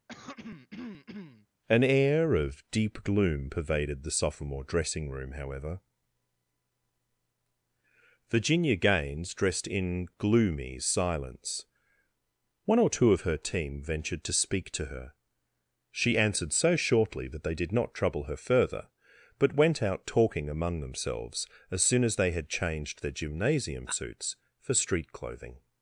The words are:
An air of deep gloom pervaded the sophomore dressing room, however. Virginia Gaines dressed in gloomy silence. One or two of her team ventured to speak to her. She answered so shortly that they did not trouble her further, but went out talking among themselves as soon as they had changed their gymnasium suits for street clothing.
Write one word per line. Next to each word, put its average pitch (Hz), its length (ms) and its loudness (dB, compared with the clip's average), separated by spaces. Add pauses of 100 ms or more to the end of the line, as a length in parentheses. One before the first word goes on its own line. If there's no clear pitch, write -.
(1700)
An 117 160 6
air 135 500 4
of 71 360 2
deep 110 340 0
gloom 82 460 2
pervaded 73 540 -2
the 76 80 -6
sophomore 71 540 -4
dressing 78 460 -2
room, 67 220 -8
however. 69 460 -8 (2500)
Virginia 143 460 2
Gaines 85 580 0
dressed - 360 0
in 90 400 -2 (100)
gloomy 82 600 2
silence. 76 840 -4 (1000)
One 233 160 2
or 196 80 4
two 113 240 6
of 87 80 4
her 80 160 -2
team 71 440 -4
ventured 78 440 -6
to - 80 -4
speak - 380 -2
to 80 160 -6
her. 65 260 -12 (760)
She - 280 0
answered 104 340 0
so 170 240 2
shortly 107 540 2
that 73 160 -12
they 82 100 0
did 85 160 -2
not 113 240 0
trouble 80 300 -2
her 71 120 -6
further, - 520 2 (500)
but 143 160 4
went 151 260 4
out 95 240 -2
talking 95 440 2
among 82 320 -2
themselves 62 680 -6 (240)
as 92 120 -2
soon 123 200 4
as 117 140 2
they 92 140 2
had 82 180 -4
changed 80 540 -4
their 73 100 -4
gymnasium 80 720 -2
suits - 480 -8 (240)
for - 140 -4
street - 400 -2
clothing. 60 460 -12 (220)